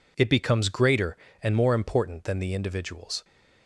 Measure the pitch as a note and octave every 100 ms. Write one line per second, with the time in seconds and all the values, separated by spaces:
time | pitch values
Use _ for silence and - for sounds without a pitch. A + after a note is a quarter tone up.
0 | _ - A#2+ C3 - A2+ G2 - B2+ C3
1 | F2 - - _ A2+ G#2+ B2 A#2 G#2 B2+
2 | F2+ E2+ - F#2+ F#2 F#2+ G2 F#2 F2 E2
3 | E2+ - _ _ _ _